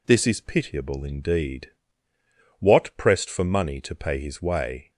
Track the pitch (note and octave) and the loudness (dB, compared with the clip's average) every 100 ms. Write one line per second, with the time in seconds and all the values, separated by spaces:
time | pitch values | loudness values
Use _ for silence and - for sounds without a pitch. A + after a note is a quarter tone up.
0 | - A#2+ A#2+ G2+ - E3 - D2+ C2+ C#2 | 4 4 4 -2 -4 -6 -4 -8 -6 -8
1 | C#2 C#2+ C#2+ E2+ C#2+ C2 - _ _ _ | -6 -6 -2 -2 -2 -8 -16 _ _ _
2 | _ _ _ _ _ _ F#2+ A#2+ - - | _ _ _ _ _ _ 6 6 4 0
3 | A2+ F#2+ - - F2+ G2 E2 C2+ - - | 2 2 0 -4 0 0 -2 -6 -10 -8
4 | E2 C#2 D2 C#2+ F2 E2+ B1 B1+ _ | -4 -4 -6 -6 -4 -2 -4 -8 _